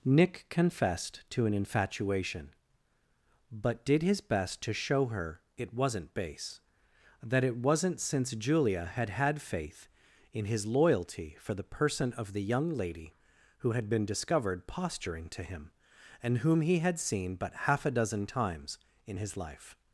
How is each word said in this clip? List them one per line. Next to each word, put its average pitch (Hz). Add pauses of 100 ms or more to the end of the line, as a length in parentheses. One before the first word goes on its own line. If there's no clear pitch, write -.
Nick 156
confessed -
to 120
an 104
infatuation, 98 (1000)
but 113
did 147
his 190
best 95
to -
show 139
her 85 (160)
it 113
wasn't 117
base; 80 (640)
that 127
it 123
wasn't 156
since 127
Julia 110 (100)
had 113
had 143
faith - (440)
in 110
his 104
loyalty 113
for -
the 98
person 143
of 98
the 101
young 123
lady 85 (460)
who 120
had 107
been 107
discovered 101
posturing 85
to -
him 80 (540)
and 120
whom 160
he 170
had 170
seen 92
but 95
half -
a 151
dozen 110
times 90 (260)
in 98
his 101
life. 80 (180)